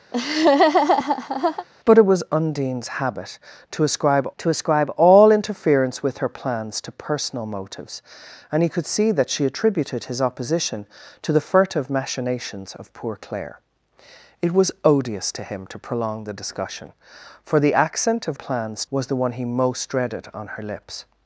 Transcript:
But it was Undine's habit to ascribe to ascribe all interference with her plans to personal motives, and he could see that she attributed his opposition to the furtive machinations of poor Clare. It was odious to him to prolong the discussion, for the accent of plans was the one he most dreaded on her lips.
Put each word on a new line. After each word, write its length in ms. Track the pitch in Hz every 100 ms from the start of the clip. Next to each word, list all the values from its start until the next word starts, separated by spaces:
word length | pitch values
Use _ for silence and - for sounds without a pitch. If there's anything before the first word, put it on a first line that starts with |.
| _ 240 262 302 311 277 320 302 294 302 262 - - 269 320 311 - _
But 140 | - 220
it 60 |
was 180 | 196 185 -
Undine's 560 | 156 160 147 135 127 113
habit 520 | - 135 98 95 - - - _
to 120 | -
ascribe 460 | 151 - 147 139 127 -
to 120 | 170
ascribe 420 | 156 - 151 143 -
all 340 | 175 190 214
interference 720 | 214 202 202 165 139 131 -
with 160 | 139 -
her 100 | 127
plans 500 | - 135 117 110 -
to 80 | -
personal 560 | - - 147 - 123 110
motives, 560 | 101 95 - - - _ - - - -
and 120 | 156
he 60 | 165
could 160 | -
see 260 | 156 - 214
that 180 | 165 127
she 140 | -
attributed 600 | 135 - 220 190 135 123
his 160 | - 123
opposition 640 | 131 - 120 165 - 110 104 - - -
to 100 | -
the 80 | 151
furtive 480 | - 185 190 160 131
machinations 840 | 135 135 - 123 123 - 101 98
of 180 | - 107
poor 240 | - 117 107
Clare. 440 | - 104 78 - _ _ _ _ - - _ _
It 100 | 175
was 180 | 180 185 -
odious 500 | 160 143 123 101 -
to 100 | -
him 220 | 104 98 95
to 120 | 107
prolong 460 | - 120 113 110
the 100 | 107
discussion, 580 | 98 101 - 95 - - _ _ - - -
for 160 | - 156
the 140 | 147
accent 540 | - 156 - - 233 -
of 120 |
plans 500 | 139 - 127 110 107 -
was 160 | 139 127
the 80 |
one 180 | 131 127
he 120 | 120
most 440 | 123 123 127 123 -
dreaded 380 | 131 123 104 -
on 140 | - 107
her 140 | -
lips. 420 | 107 101 - - - _